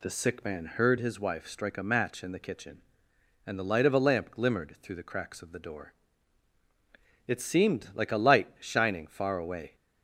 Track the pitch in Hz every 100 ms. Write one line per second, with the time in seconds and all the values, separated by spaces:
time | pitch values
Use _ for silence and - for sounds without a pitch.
0 | 90 - 127 - 104 90 80 - 120 120
1 | 120 104 101 80 - - 104 - 98 117
2 | 98 - 92 92 - 92 - 76 _ _
3 | _ _ _ _ - 98 95 110 139 131
4 | 139 123 90 - 123 104 76 - - 87
5 | - 98 85 - 85 85 82 76 69 _
6 | _ _ _ _ _ _ _ _ _ -
7 | _ _ - 120 - 165 214 131 - -
8 | 110 107 120 131 - - - 113 113 90
9 | 76 - 98 92 82 87 73 _ _ _